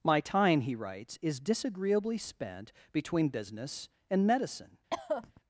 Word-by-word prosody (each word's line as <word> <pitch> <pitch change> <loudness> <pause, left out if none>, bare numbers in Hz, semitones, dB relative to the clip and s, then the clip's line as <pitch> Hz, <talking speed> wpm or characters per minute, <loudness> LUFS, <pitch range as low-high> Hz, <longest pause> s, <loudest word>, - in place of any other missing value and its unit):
"My 155 -2 +6
time," 175 -1 +5
he 130 +1 -2
writes, 105 -2 -9
"is 155 -5 -1
disagreeably 210 - +1
spent 95 - -9 0.2
between 155 +1 +2
business 110 +1 -7 0.2
and 195 0 +4
medicine." 240 +4 +1
155 Hz, 120 wpm, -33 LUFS, 125-200 Hz, 0.2 s, My